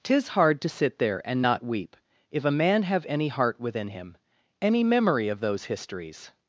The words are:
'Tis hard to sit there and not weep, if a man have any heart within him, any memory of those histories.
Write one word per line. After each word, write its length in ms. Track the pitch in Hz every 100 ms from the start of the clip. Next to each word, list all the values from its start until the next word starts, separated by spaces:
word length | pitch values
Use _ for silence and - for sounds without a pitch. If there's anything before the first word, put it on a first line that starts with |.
'Tis 260 | - 277 269
hard 300 | 202 160 147
to 80 | 160
sit 280 | - 139 -
there 220 | 113 95
and 180 | - 127
not 220 | 127 117
weep, 320 | 120 110 87 _ _ _ _
if 140 | 151 143
a 60 |
man 320 | 143 170 208
have 220 | 185 190 156
any 200 | 147 151
heart 320 | 135 120 -
within 300 | 120 110 104
him, 260 | 95 90 87 _ _ _ _
any 220 | 202 233
memory 440 | 233 240 214 131 104
of 120 | 101
those 260 | 107 101 -
histories. 680 | 107 - 92 80 78 - _